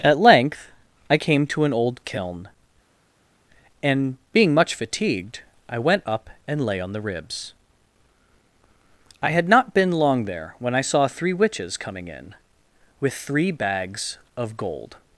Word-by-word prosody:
At 150 +2 +6
length 155 - +7 0.4
I 145 - +6
came 150 -1 +3
to 155 +1 0
an 145 - +1
old 120 +1 -2
kiln, 90 0 -8 1.4
and 135 -2 +1 0.2
being 215 -7 +6
much 165 +2 +4
fatigued 115 - -4 0.3
I 120 - -6
went 175 +11 +3
up 110 0 -5 0.2
and 150 -1 -2
lay 100 -5 -2
on 90 +2 -8
the 105 - -7
ribs. 90 -7 -8 1.7
I - - +1
had 170 +2 +2
not 225 -2 +6
been 190 -2 +4
long 140 -7 +2
there 85 -4 -9
when 125 0 -3
I 130 - +3
saw 140 +1 +3
three 170 +8 -3
witches 195 - -1
coming 90 -2 -11
in 80 - -16 0.7
with 140 -2 -1
three 150 +7 -1
bags 100 - -4 0.2
of 115 -2 -6
gold. - - -9
135 Hz, 150 wpm, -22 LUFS, 100-160 Hz, 1.7 s, length